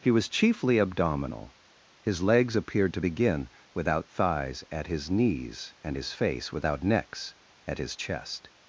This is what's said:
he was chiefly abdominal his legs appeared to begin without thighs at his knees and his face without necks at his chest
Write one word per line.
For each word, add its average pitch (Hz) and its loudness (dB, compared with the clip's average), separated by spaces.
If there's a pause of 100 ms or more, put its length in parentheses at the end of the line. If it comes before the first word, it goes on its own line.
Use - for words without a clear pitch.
he 127 4
was 113 4
chiefly 135 4
abdominal 71 0 (480)
his 90 -2
legs 113 4
appeared 98 2
to 82 -4
begin 80 0 (240)
without 80 0
thighs 73 -2
at 78 -6
his 78 -4
knees 82 -2
and 73 -4
his 65 -8
face 71 -2
without 73 -2
necks - -2 (320)
at - -6
his - -6
chest - -10 (200)